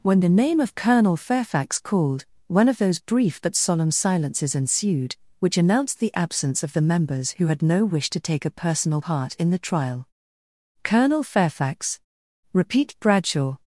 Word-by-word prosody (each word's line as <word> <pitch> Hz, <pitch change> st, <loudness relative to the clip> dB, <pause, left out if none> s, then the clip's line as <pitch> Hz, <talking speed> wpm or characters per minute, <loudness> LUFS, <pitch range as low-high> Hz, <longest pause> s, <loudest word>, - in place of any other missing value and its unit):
When 195 Hz, -1 st, +4 dB
the 180 Hz, -, +3 dB
name 265 Hz, -, +4 dB
of 275 Hz, -, -1 dB
Colonel 225 Hz, -5 st, +3 dB
Fairfax 230 Hz, -, -2 dB
called, 150 Hz, -8 st, -2 dB, 0.2 s
one 200 Hz, +6 st, +4 dB
of 265 Hz, -3 st, +1 dB
those 190 Hz, -5 st, +1 dB
brief 220 Hz, -, -1 dB
but 175 Hz, -, -4 dB
solemn 165 Hz, -3 st, +2 dB
silences 155 Hz, -5 st, 0 dB
ensued, 135 Hz, 0 st, 0 dB, 0.2 s
which 185 Hz, 0 st, +1 dB
announced 225 Hz, +11 st, +2 dB
the 225 Hz, -3 st, -1 dB
absence 155 Hz, -5 st, -1 dB
of 150 Hz, -4 st, -6 dB
the 165 Hz, -, 0 dB
members 150 Hz, -5 st, 0 dB
who 180 Hz, -, -1 dB
had 155 Hz, -2 st, -1 dB
no 170 Hz, +6 st, +3 dB
wish 155 Hz, -10 st, -1 dB
to 180 Hz, -, -4 dB
take 155 Hz, -2 st, -4 dB
a -, -, -1 dB
personal 160 Hz, -2 st, -1 dB
part 150 Hz, -3 st, -4 dB
in 170 Hz, +1 st, 0 dB
the 185 Hz, -, +1 dB
trial. 130 Hz, -8 st, -4 dB, 0.7 s
"Colonel 270 Hz, +8 st, +3 dB
Fairfax," 160 Hz, -, -1 dB, 0.5 s
repeat 240 Hz, +10 st, 0 dB
Bradshaw. 160 Hz, -10 st, +1 dB
175 Hz, 165 wpm, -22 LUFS, 150-205 Hz, 0.7 s, When